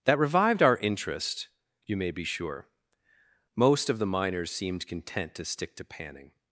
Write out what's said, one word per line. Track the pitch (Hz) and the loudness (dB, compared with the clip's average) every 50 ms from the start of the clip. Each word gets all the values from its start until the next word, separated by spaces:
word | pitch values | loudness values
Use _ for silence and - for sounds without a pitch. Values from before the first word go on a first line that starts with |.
| _ | _
That | 127 143 | 4 4
revived | 143 151 143 156 180 202 226 233 190 170 | 4 2 4 4 4 4 4 4 6 6
our | 131 123 | 6 6
interest, | - - 104 104 - - 82 73 76 - - - - - - _ _ _ _ _ _ _ | 4 2 -2 -2 -2 -4 -6 -4 -4 -6 -8 -8 -10 -12 -16 _ _ _ _ _ _ _
you | - 104 | -6 -4
may | 98 95 87 | -2 -2 -4
be | 78 90 82 | -4 -6 -6
sure. | - - - 87 80 71 69 - _ _ _ _ _ _ _ _ _ _ _ _ _ _ _ _ _ _ | -6 -6 -6 -6 -8 -8 -10 -14 _ _ _ _ _ _ _ _ _ _ _ _ _ _ _ _ _ _
Most | 117 120 135 143 139 - - | 4 6 6 6 4 2 -2
of | 123 110 | -2 0
the | 107 | 0
miners | 98 95 92 95 95 92 90 85 82 | 0 0 0 0 0 -2 -4 -6 -6
seemed | - - 101 92 90 87 - | -6 -6 -4 -4 -4 -4 -6
content | - 87 85 - - - 104 85 78 _ | -8 -10 -10 -10 -6 -6 -6 -6 -6 _
to | - 82 | -10 -8
stick | - - - 87 - _ | -8 -6 -8 -8 -10 _
to | - - | -18 -18
panning. | _ - - 82 73 69 69 69 - _ _ _ _ | _ -14 -14 -14 -14 -14 -16 -20 -20 _ _ _ _